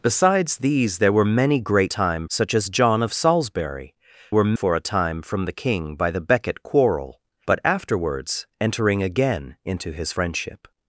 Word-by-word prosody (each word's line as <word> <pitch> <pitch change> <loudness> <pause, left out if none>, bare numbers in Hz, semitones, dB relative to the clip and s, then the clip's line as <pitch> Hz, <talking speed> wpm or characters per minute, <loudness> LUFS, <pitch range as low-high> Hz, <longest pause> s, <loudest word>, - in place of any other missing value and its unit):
Besides 185 +6 +3
these 130 -8 +1
there 100 +1 +4
were 105 +2 +3
many 140 +2 +3
great 100 -4 +2
time, 85 -5 -2
such 115 +7 -1
as 105 -3 +1
John 115 +3 +3
of 115 -3 -2
Salisbury, 85 - 0 0.4
were 105 +1 +3
for 110 -6 +1
a - - -3
time 85 -7 -2
from 95 +3 -4
the 90 - -8
king 85 - -3
by 85 +3 0
the 95 - -4
Becket 80 - 0
quarrel, 65 -1 +1 0.3
but - - +3
afterwards 65 -2 -2
entering 105 -2 +1
again 95 - -1
into 90 -3 -6
his 80 0 -5
friendship. 85 -3 -5
100 Hz, 165 wpm, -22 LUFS, 85-115 Hz, 0.4 s, there